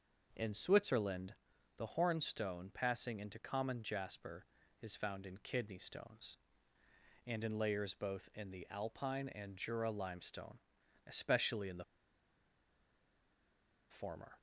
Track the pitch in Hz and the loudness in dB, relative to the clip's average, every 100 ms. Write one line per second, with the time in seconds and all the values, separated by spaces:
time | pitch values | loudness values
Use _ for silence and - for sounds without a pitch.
0 | _ _ _ - 110 101 - 202 - 123 | _ _ _ -2 0 0 8 8 8 4
1 | 101 92 92 - _ _ _ - 113 - | 4 0 -4 -8 _ _ _ -6 -2 2
2 | 175 165 - - 101 87 95 - 123 120 | 4 4 0 0 -2 -2 -6 0 0 0
3 | - 107 104 113 - 135 135 120 107 101 | -2 -4 -6 -8 -2 0 0 -2 -2 -2
4 | 95 - 92 87 - _ - _ 110 - | -2 -6 -8 -10 -14 _ -20 _ -8 -2
5 | 104 98 95 95 - 127 107 92 - - | -2 -2 -6 -8 0 0 0 -8 -8 -8
6 | - 110 - - _ _ _ _ - - | -10 -12 -12 -12 _ _ _ _ -20 -20
7 | - - 123 113 110 107 107 104 101 - | -20 -14 -2 0 2 4 4 4 0 0
8 | 101 95 - - 101 92 - 101 110 - | -2 -2 -6 -8 -6 -6 -6 -4 -4 -2
9 | 135 135 139 - 101 95 - 117 113 107 | -2 0 -4 -6 -8 -6 -2 2 2 2
10 | 92 90 - - 87 - _ _ _ - | -2 -2 -6 -8 -10 -12 _ _ _ -20
11 | - - - 123 - 110 98 90 - _ | -4 -4 4 6 6 2 -2 -4 -8 _
12 | _ _ _ _ _ _ _ _ _ _ | _ _ _ _ _ _ _ _ _ _
13 | _ _ _ _ _ _ _ _ _ - | _ _ _ _ _ _ _ _ _ -8
14 | 101 85 - - | -6 -6 -10 -14